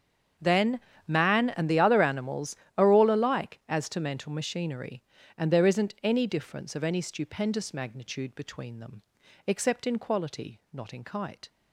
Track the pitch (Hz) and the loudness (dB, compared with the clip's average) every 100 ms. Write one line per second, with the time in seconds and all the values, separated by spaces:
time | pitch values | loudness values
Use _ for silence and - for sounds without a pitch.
0 | _ _ _ _ 170 180 220 247 _ _ | _ _ _ _ 2 4 2 -2 _ _
1 | - 160 175 214 240 - 160 160 196 233 | -2 2 4 4 2 0 0 4 6 6
2 | 151 135 127 143 147 - _ - 202 208 | 4 0 -6 -8 -8 -12 _ 4 8 8
3 | 220 214 240 254 - - - 156 - 180 | 6 4 2 -2 -4 -14 -4 -4 -2 -4
4 | 151 135 151 151 156 180 170 127 - 127 | -4 -6 -8 -8 -6 -6 -6 -6 -10 -14
5 | _ _ - - 160 170 185 190 202 - | _ _ -20 -2 4 6 6 4 -2 -2
6 | 214 240 240 160 - 139 - 151 160 180 | 0 0 0 -4 -6 -12 -10 -4 -2 -2
7 | 170 - 147 - 208 220 - 151 123 127 | -4 -6 -8 -2 -2 -2 -6 -8 -8 -10
8 | 120 - 131 - 143 - 123 117 117 113 | -10 -8 -8 -8 -14 -12 -12 -12 -14 -18
9 | _ _ _ _ - 196 254 240 247 233 | _ _ _ _ -4 0 0 0 -2 -4
10 | - 214 160 - - 113 _ 139 110 123 | -2 -2 -2 -8 -12 -14 _ -14 -12 -12
11 | 117 208 190 - - _ _ | -10 -8 -10 -12 -20 _ _